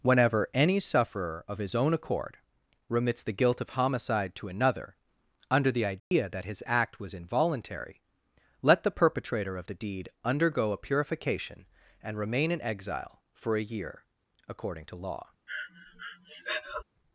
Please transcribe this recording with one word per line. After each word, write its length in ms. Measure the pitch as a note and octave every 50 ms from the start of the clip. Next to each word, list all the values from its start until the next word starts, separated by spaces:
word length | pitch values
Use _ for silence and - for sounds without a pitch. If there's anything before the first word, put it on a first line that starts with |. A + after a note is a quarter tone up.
| -
Whenever 460 | B2+ B2+ B2 A#2+ A#2 A2 G#2+ G2+ -
any 280 | - B2+ D3 F3 F#3+ G3+
sufferer 640 | - - - C3+ A#2 - - G#2 F2+ E2+ D#2+ E2 -
of 120 | - G#2 G2+
his 160 | G#2 F#2 -
own 180 | A#2 B2+ D#3 E3
accord 440 | D#3 - - G2+ D2 - - - - _ _ _ _ _ _ _ _ _ _
remits 320 | A#2 A#2+ B2 B2 A#2 -
the 100 | - A2
guilt 300 | G2+ - B2+ B2 B2 -
of 100 | A#2 -
homicide 640 | - B2+ B2+ C3 C3+ A#2+ - - A#2 G#2+ G2 F#2 -
to 140 | - -
another, 480 | F#2+ F2+ G2+ B2+ C3 A2+ - - - _ _ _ _ _ _ _ _ _ _ _ _
under 200 | - C#3+ C3+ C3+
the 140 | A#2+ B2 A2
idea 420 | G2+ F#2+ F#2+ _ _ F#3 D#3 G#2+
that 180 | F2+ - F#2+ E2+
his 180 | F#2+ G#2 - -
act 340 | - A#2+ A#2+ A#2 - - -
was 140 | G2+ F2+ G2+
involuntary, 880 | F2 E2+ F2 A#2+ B2+ D#3 F3 D#3 A#2+ - - G2 C2+ - - - _ _ _ _ _ _ _ _ _ _ _ _ _ -
let 180 | C#3 E3+ -
the 100 | - G3+
perpetrator 640 | - - F3 D#3+ - C3+ - - B2+ A2 G2+ F#2+ F#2+
of 100 | F#2 F2+
the 80 | - F#2+
deed 340 | - - G2+ G2 F#2+ F#2 - _ _ -
undergo 480 | A#2 C3 D3 E3 E3 C#3+ C3+ A2+ G#2+
a 60 | G2+ -
purification 880 | - - C#3 C#3+ C#3+ - D#3+ - - C#3+ G#2 F2+ - - - - - - _ _ _ - _ _
and 160 | - G#2+ G#2+ G#2
remain 320 | G#2 G#2+ A#2 C3 D#3 E3
in 120 | F3 D#3+
exile 600 | - A#2 G#2+ G2 G2 G2 D#2+ C2 - - - _ _ _ _
for 240 | - - A#2 A2 G#2+
a 60 | A2
year, 400 | G#2+ A2+ G#2 F2 C#2+ - - _ _ _ _ _ _ _ _ _ -
according 380 | - - - G2+ F2 D#2+ D#2
to 100 | - -
law. 320 | F2 F#2 F#2+ D2+ - - - _ _ _ - - - - - - - - - - - C6+ - - - _ - - - - - - - - - - - - _ _ _ _ _